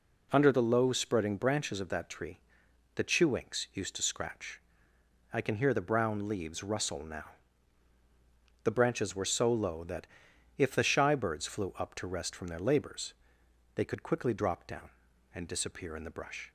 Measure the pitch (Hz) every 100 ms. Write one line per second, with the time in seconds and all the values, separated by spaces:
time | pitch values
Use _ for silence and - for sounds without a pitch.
0 | _ _ _ 139 143 123 117 120 127 123
1 | - 117 104 98 123 147 - 98 92 85
2 | - - 85 90 _ _ _ _ _ -
3 | 107 - 170 101 - - - - 90 -
4 | - - 82 - - - _ _ _ _
5 | _ _ _ 117 - 104 139 107 92 113
6 | 113 104 101 104 80 80 101 107 - 71
7 | 78 78 - - _ _ _ _ _ _
8 | _ _ _ _ _ _ - 107 120 117
9 | 101 95 95 - 120 117 98 82 85 85
10 | - - - _ _ - 139 - 117 -
11 | 143 147 101 76 - - 95 - 90 -
12 | 92 90 - - 90 85 101 143 - -
13 | - - _ _ _ _ _ - 104 -
14 | - 160 127 101 101 85 - 76 80 _
15 | _ _ _ 98 85 90 - - 85 80
16 | 80 - 78 - -